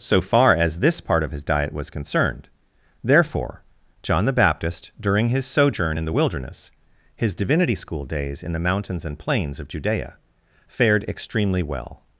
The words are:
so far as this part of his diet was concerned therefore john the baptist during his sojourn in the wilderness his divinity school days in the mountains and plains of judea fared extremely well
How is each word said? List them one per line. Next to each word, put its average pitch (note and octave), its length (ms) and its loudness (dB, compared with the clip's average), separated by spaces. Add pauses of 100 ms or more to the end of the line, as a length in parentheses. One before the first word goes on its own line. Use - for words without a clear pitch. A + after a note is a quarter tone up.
so G2+ 160 4
far A#2 360 4
as E2 240 0
this D3 200 2
part E2 220 0
of D2+ 100 -2
his D2 120 -8
diet D2 280 0
was D2 200 -8
concerned D2+ 580 -2 (540)
therefore B2+ 580 0 (400)
john F2+ 240 2
the C3 80 0
baptist E2+ 560 0 (100)
during G#2 300 2
his C3 160 0
sojourn F2+ 540 0
in D#2+ 80 -2
the D#2+ 80 -2
wilderness E2+ 580 -2 (460)
his G#2 180 0
divinity B2+ 400 0
school D2+ 300 -6
days C#2+ 400 -6
in E2+ 80 -6
the E2 80 -2
mountains F2+ 440 -2
and D2+ 140 -6
plains D#2+ 400 -2
of D2 80 -8
judea D#2+ 480 -4 (540)
fared G#2+ 400 2
extremely G2 560 0
well C#2 380 -8 (180)